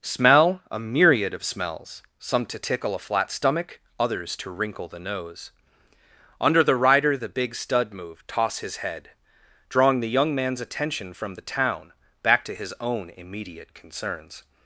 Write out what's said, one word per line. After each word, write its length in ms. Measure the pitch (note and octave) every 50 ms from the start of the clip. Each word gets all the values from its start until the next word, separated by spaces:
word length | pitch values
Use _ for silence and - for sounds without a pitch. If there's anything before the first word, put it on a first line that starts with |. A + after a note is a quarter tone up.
| -
Smell, 580 | - - - B2+ B2 C#3 D3 D#3+ F3 F#3+ F#3 _ _
a 80 | - A2
myriad 540 | A2+ A2 A#2+ D3 F3+ E3+ C#3 A2 G2+ F#2 F#2
of 100 | E2+ -
smells, 580 | - - G2+ F2+ E2+ D#2+ - - - - - _ _ _
some 280 | _ - - - A#2+ A#2+
to 100 | - -
tickle 380 | G#2+ - - C3 B2 - G#2+ G2
a 40 | F2+
flat 320 | - - G#2 G2 F#2+ -
stomach, 480 | - - - C3+ D3 E3 F3 - - - _ _ _ -
others 360 | A#2+ A#2 A2 F#2 E2+ D#2+ -
to 120 | - - F#2+
wrinkle 380 | F2+ F2+ G#2+ G#2+ G2 - F2+
the 120 | E2 F2 E2+
nose. 520 | F2 F#2+ G#2 F#2+ E2+ E2+ E2+ - - - _ _ _ _ _ _ _ _ _ _ _ _ _ _ _ _ _ _
Under 240 | - C3+ D#3+ E3 D3+
the 120 | C#3+ C3+
rider 400 | A#2+ B2+ C3 C3+ C#3+ C#3 D3 C#3+
the 140 | C3 A#2+ G2+
big 240 | - B2+ B2+ A2+ A#2
stud 400 | - - - C3+ B2 A#2+ G#2+ G#2
moved, 340 | F#2+ F2 E2+ E2 _ _
toss 320 | - - - A2+ A2 - -
his 180 | - G2 -
head, 320 | - - F#2+ E2 D#2+ - - _ _ _ _ _ _ _ _ _ _ _ _
drawing 300 | - B2+ C3 C3+ C3 B2
the 100 | A#2 A2+
young 240 | A#2 C3 D3 D#3+ D3
man's 260 | C3+ C3 C3 C3 B2
attention 540 | A#2+ - - - D3 D3+ - - G2+ F#2
from 240 | F2+ - A2 G2
the 80 | F#2 -
town 520 | _ - - C3+ C3+ B2+ F#2 D#2+ D#2+ E2+ _ _ _ _ _ _
back 220 | - A2+ A#2 A#2+ -
to 100 | - G2
his 200 | - G#2 F#2 - _
own 320 | A#2+ B2 B2 A2 F2+ E2+ -
immediate 560 | F#2 F2 F2+ G2 G#2+ G#2 F#2 E2 D#2+ D#2+ _
concerns. 720 | _ - - E2 - - - G#2 F2+ D#2+ D#2 D#2 - - _ _ _ _ _